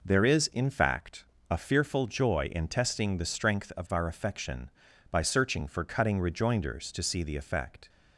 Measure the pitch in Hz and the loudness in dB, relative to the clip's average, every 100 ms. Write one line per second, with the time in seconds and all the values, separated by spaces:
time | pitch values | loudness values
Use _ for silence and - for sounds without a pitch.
0 | - 98 117 156 151 117 135 - 69 62 | 4 4 6 4 2 0 -2 2 2 2
1 | - - _ _ _ - - 139 143 139 | -8 -20 _ _ _ -4 2 2 2 -2
2 | 123 - 127 82 69 82 80 - 123 - | -2 0 2 2 0 -2 -2 0 -2 -2
3 | 107 92 85 - 113 101 - - 87 87 | -2 0 -2 0 0 0 -4 -10 -2 -2
4 | 85 - 104 - - 64 62 _ - - | -2 -2 -6 -6 -8 -8 -10 _ -20 -20
5 | - 85 80 131 131 - 76 - 80 - | -2 0 2 2 0 -2 -4 -6 -4 0
6 | 110 98 87 82 113 117 73 62 - - | 2 2 0 0 0 0 -2 -6 -8 -6
7 | 87 92 76 71 - 82 62 - - _ | -4 -2 -4 -6 -4 -4 -6 -14 -20 _
8 | _ | _